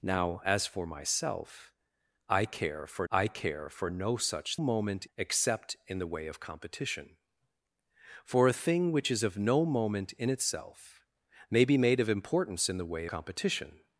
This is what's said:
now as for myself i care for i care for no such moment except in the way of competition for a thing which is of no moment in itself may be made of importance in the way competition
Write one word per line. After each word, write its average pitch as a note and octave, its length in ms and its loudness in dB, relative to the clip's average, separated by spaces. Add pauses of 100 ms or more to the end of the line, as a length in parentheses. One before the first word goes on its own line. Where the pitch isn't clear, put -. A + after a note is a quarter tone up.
now F2+ 420 0
as G2 220 2
for F2 220 -6
myself E2 840 -6 (540)
i G2 180 4
care D2+ 420 -6
for F2+ 220 -4
i G2 180 2
care D2+ 420 -4
for F2 200 -4
no F#2+ 280 -2
such - 400 -4
moment A2 480 0 (100)
except - 600 -2 (120)
in F#2+ 100 -6
the F2+ 100 -4
way D#2+ 200 -6
of D2+ 120 -10
competition D#2 800 -10 (1040)
for B2+ 240 6
a B2+ 60 6
thing F3 380 2
which D3 180 2
is A2+ 140 2
of G2+ 140 0
no A#2+ 260 4
moment A2 500 0
in A#2+ 160 -2
itself - 760 -6 (440)
may A#2+ 140 8
be C#3 140 6
made B2 220 6
of A2 100 2
importance G#2+ 580 0
in F#2 100 -2
the F2+ 80 -4
way E2 220 -4
competition - 760 -4 (180)